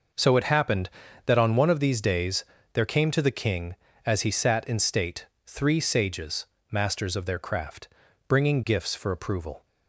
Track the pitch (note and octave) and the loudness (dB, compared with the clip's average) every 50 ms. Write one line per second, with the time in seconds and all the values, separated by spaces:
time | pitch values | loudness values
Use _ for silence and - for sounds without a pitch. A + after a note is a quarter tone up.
0 | _ _ _ - - C#3+ B2+ B2+ - - D3+ D3+ D3+ - G#2 F#2 F#2 - - - | _ _ _ 0 4 4 4 4 4 2 0 0 2 0 0 -2 -2 -6 -8 -18
1 | - - - - _ - A#2+ A#2+ A#2 A2+ A2+ A#2+ C#3+ E3+ F3 C#3+ C#3+ C#3 C3 A2 | -20 -20 -20 -8 _ 2 4 4 4 4 4 4 4 4 2 2 2 0 0 2
2 | G#2 G#2+ F2+ F2 F2+ F#2 F#2 - - _ _ _ _ _ _ A#2+ A2+ - - D3+ | 0 0 0 2 0 -2 -4 -6 -8 _ _ _ _ _ _ -2 -2 0 0 0
3 | D#3 D#3+ D3 E3 C#3+ C#3 - - - A2+ F#2 F2 E2+ F2 F#2 _ _ _ _ _ | 0 2 0 2 0 0 -2 0 -2 -2 -2 -2 -4 -8 -10 _ _ _ _ _
4 | _ A#2+ A2 G2+ - A2 - - - B2+ A2 A#2 - - A#2 G#2+ - - - A2 | _ 0 0 0 0 -2 -2 2 2 2 2 0 -2 -4 -2 -2 -2 0 0 -2
5 | F2+ F2 - - - _ _ _ _ - - - C#3 D3 D#3 E3 - - - B2 | -2 -2 -6 -12 -16 _ _ _ _ -18 -8 -2 0 2 2 2 0 0 0 2
6 | G#2 F#2+ F2+ - D#2+ D2 - - - _ _ _ _ _ G#2 G#2 G2+ G2+ - - | 0 0 -2 -6 -8 -8 -8 -10 -10 _ _ _ _ _ -2 0 0 0 -2 -2
7 | G#2+ F#2 F2+ G#2 F#2 F#2 F#2 F2 - - - F2 D#2 D#2 - - - _ _ _ | -4 -4 -4 -4 -2 -4 -4 -4 -4 -6 -6 -6 -6 -8 -14 -18 -20 _ _ _
8 | _ _ _ _ _ _ C3 C#3 C#3+ D3 D3 C3+ A2+ - A2 F#2 - - - - | _ _ _ _ _ _ 2 2 4 2 0 0 0 0 0 0 0 -4 -8 -4
9 | - G#2 F#2 - - - G2+ F2+ D#2+ D#2+ C#2+ - _ _ _ _ _ | -4 -4 -4 -4 -4 -4 -4 -4 -6 -8 -12 -14 _ _ _ _ _